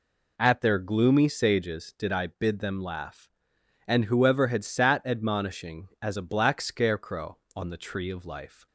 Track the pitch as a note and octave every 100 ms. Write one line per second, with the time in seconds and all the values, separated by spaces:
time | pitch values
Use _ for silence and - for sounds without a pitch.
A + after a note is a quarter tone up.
0 | _ _ _ - A#2+ B2 A2+ G2+ F2+ A2
1 | A#2+ C#3+ D3 - A2+ G2 F2 D#2+ - _
2 | G#2 F#2+ F2+ _ A2 G#2 G2+ G2 F#2 D#2+
3 | D2 - _ _ _ _ _ _ - A#2+
4 | G#2 A#2+ B2+ C3 C3 A#2+ - - B2+ D3
5 | C3 A#2 A2 G#2 G2 - E2+ D#2+ G2 _
6 | A2 G2+ F2+ G#2+ A#2+ C#3 - - A#2 G#2+
7 | - F2 D#2+ - _ - F2 E2+ - G2
8 | F#2 F#2 F2 D2 C2+ - _